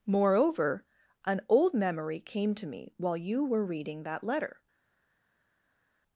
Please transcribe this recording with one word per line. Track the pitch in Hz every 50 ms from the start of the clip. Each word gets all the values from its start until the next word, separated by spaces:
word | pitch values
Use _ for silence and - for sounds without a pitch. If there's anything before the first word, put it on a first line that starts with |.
| _
Moreover, | 208 196 202 202 196 190 208 285 339 320 - 156 147 180 196 _ _ _ _ _ _ _ _ -
an | 196 196 196 -
old | - 220 262 339 370 359
memory | 220 196 185 170 160 156 156 160 165
came | _ - - 208 202 214 208
to | 202 196
me | 151 120 85 67 - _
while | - 175 180 170
you | 165 170 185 220 262 294
were | 269 233 220 208
reading | 185 170 151 147 156 151 156 151
that | 156 160 - -
letter. | 208 262 311 - - - _ _ _ _ _ _ _ _ _ _ _ _ _ _ _ _ _ _ _ _ _ _ _ _ _ _ _ _ _ _ _ _